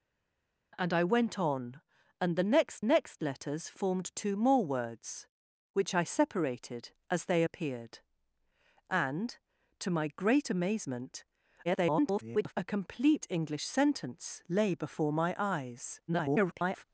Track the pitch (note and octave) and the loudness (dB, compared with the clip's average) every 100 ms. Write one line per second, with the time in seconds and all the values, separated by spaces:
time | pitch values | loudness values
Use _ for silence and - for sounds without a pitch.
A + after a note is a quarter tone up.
0 | _ _ _ _ _ _ _ - F3+ E3+ | _ _ _ _ _ _ _ -4 0 2
1 | F3 A#3 A#3 - E3 C3+ B2 C3 _ _ | 4 2 2 0 0 0 -6 -12 _ _
2 | _ _ F3+ E3+ F#3+ C#4+ - - G#3+ D#4 | _ _ 0 2 4 4 2 -4 2 2
3 | - - D3+ C3 - D3+ - - F#3+ F#3 | 2 -6 -4 -4 -6 -6 -8 -4 -2 -2
4 | F3+ - G#3 G3 A#3+ C4+ E3 C3 A#2 A#2 | -4 -6 -4 0 4 4 2 -2 -4 -8
5 | - - - _ _ _ _ G3 F#3+ F#3 | -14 -16 -18 _ _ _ _ -2 0 0
6 | E3 - D4 G3+ D3 B2 - A#2+ - _ | 0 2 2 2 0 -2 -8 -12 -12 _
7 | _ F3 - E3+ E3 - D3+ B2 A#2 - | _ -2 2 2 2 0 -6 -6 -12 -18
8 | _ _ _ _ _ _ _ _ _ F#3 | _ _ _ _ _ _ _ _ _ 0
9 | C3+ D3+ A#3 - _ _ _ _ - E3+ | 2 0 -4 -8 _ _ _ _ 0 0
10 | D3+ - F#3+ C#4 - F3+ F3 G#3+ - B2 | 0 0 4 4 2 0 0 -2 -4 -6
11 | C3+ - - _ _ _ E3+ F#3+ E3+ D3+ | -8 -14 -18 _ _ _ -2 2 2 4
12 | D4 G3+ A2 G#3 G#3 - F3+ G#3 F3+ - | 2 0 0 -2 -2 -6 -4 -4 -4 2
13 | C#4 D4+ - F3 D3+ D3+ - - D4 C#4 | 2 2 0 -2 -2 -4 -4 2 2 2
14 | B2+ - - - - F#3 G#3+ E3 D3+ - | -6 -10 -14 -16 -4 0 2 0 -4 -2
15 | D3+ D3+ E3+ - G3+ E3+ B2+ A#2+ - - | 0 2 0 0 -2 -2 -6 -10 -14 -14
16 | - E3+ C#3+ D3 C3+ - F3+ - - | -4 -2 2 2 0 -2 -4 -4 -12